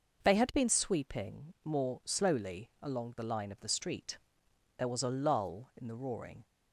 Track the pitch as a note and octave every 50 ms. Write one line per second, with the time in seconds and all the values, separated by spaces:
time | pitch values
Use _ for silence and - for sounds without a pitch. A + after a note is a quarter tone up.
0 | _ _ _ _ - G3 G3 G#3 B3 - - C#4+ C4 A3+ - - - - G3+ D#3
1 | C3+ _ - A#2+ G2 G2+ G#2+ A2 C3+ D#3+ - _ _ D#3 D#3 C#3+ C3 B2+ B2 -
2 | _ - - - G3+ F#3+ D#3 A#2 G2+ F#2+ F2+ F2+ B2 _ _ _ - C#3+ C3 B2
3 | A#2 A#2+ A#2 - A2+ A2+ A#2 A2 G#2 G2+ G2 _ - G#2 - - - F#3 - -
4 | _ - - - _ _ _ _ _ _ _ _ _ _ _ - B2 B2 B2 A#2+
5 | B2+ B2 C3 C3 C#3 D#3 C#3+ A2+ G2+ F2 E2 G2+ C3 - _ - B2+ A2+ A2+ A#2
6 | C3+ C3+ A#2 G#2 F#2 F2 F2+ G#2 A2+ _ _ _ _ _